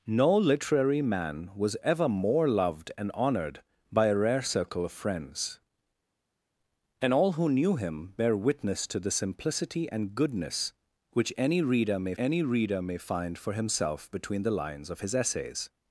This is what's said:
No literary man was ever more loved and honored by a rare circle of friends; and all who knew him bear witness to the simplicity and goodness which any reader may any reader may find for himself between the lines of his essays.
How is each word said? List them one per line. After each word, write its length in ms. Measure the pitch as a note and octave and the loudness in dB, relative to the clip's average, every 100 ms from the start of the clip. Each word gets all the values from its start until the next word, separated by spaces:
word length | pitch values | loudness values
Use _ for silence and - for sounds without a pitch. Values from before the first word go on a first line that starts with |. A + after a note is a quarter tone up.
| - | 0
No 280 | A2 C#3+ | 4 6
literary 640 | G#3 F3+ C#3+ - D3 C3+ D3 | 6 4 2 2 2 4 2
man 500 | C3+ F#2+ D#2+ D2 F2 | 2 0 -2 -4 -10
was 220 | G2+ G#2 A2 | -2 -2 0
ever 260 | - E3 D#3 | -2 2 2
more 400 | G2 G2 D3 D#3 | 2 2 2 4
loved 420 | G#2 F2+ D#2 E2 - | 4 2 -2 -12 -8
and 140 | G2+ | -6
honored 480 | - C3 A2+ D2+ C#2 _ _ _ | -2 0 0 -4 -10 _ _ _
by 160 | A2 A2 | 2 4
a 80 | |
rare 260 | G2+ G#2+ C3 | 4 2 0
circle 420 | C3 G#2 F2+ F2+ | 0 -2 -2 -2
of 80 | F2 | -4
friends; 680 | - G#2+ F2 C#2+ - - - _ _ _ _ _ _ _ _ _ _ _ _ _ _ | -4 -4 -4 -6 -8 -10 -10 _ _ _ _ _ _ _ _ _ _ _ _ _ _
and 100 | B2+ | 2
all 200 | C3 G3 | 4 4
who 180 | D#3 E3 | 2 2
knew 260 | C3 F3 E3 | 4 2 0
him 380 | F2+ D#2 F2+ G2+ | -2 -6 -10 0
bear 200 | A#2 G#2 | 0 2
witness 500 | A2+ D3 G2+ F#2+ - | 0 0 -2 -4 -4
to 140 | G2+ | -4
the 100 | F#2+ | -2
simplicity 800 | - G2 F#2 D#3 - F3 E3+ E3 | -2 -4 -4 -4 -4 -6 -4 -4
and 240 | A2 G2+ | -4 -4
goodness 580 | G#2+ D3+ A2 E2 - - _ _ _ _ | 0 0 0 -4 -6 -6 _ _ _ _
which 220 | A#2+ A#2 - | 0 0 0
any 260 | C3+ F3 | 0 2
reader 360 | C#3+ B2 G#2+ G2 | 4 4 4 0
may 160 | F#2 F2+ | -2 -2
any 260 | B2+ E3+ | 0 0
reader 380 | D3 A#2+ A2 F#2+ | 2 2 2 0
may 160 | F2+ F2 | -2 -6
find 420 | - F2+ F2 E2+ | -2 -2 -2 -4
for 140 | - | -4
himself 580 | G#2 A2+ - D#2+ D2+ - | -2 -2 0 -2 -4 -8
between 320 | F#2+ - G2+ | -10 -4 -2
the 80 | G#2+ | 0
lines 400 | G2+ D2+ D2 D2+ | -2 -4 -8 -10
of 100 | E2+ | -6
his 140 | G2 | -2
essays. 560 | B2 A#2+ D#2+ B1+ - - _ _ | 0 0 -4 -6 -10 -12 _ _